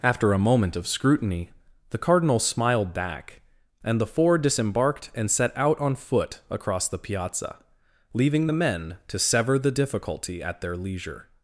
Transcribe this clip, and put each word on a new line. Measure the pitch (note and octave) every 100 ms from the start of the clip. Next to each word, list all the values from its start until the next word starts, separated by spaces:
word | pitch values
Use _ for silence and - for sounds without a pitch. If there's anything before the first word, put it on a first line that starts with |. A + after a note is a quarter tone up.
After | B2+ A#2+ G#2+
a | G2
moment | G#2+ B2+ F#2+
of | F2 F2
scrutiny | - C3 D3 G#2 F2 E2+ - _ _ _
the | -
cardinal | - F3 E3 A#2
smiled | - - A#2 A#2+ G2
back, | F2 F2+ D#2+ - - _ _ _ _
and | A2+ A2+
the | G#2+
four | - E3 E3+
disembarked | C#3+ C3+ G#2+ G2+ C3+ C#3+ -
and | - G#2+
set | - B2
out | - C#3+ D#3
on | C#3+
foot | C3+ - A#2+ D#2+ - _
across | G#2 - F#2+ -
the | F#2
piazza, | - G2 F2+ - - - _ _ _ _ _
leaving | A2+ C#3 D3+ D#3+
the |
men | D#3 D#3+ F2 D#2+ F2+ -
to | G2
sever | - A#2 A#2 C3+
the | C#3
difficulty | C3 C#3 G2+ - D2 - F2
at | D2+ F2
their | F2 F2+
leisure. | F#2+ F#2 E2+ B1 - _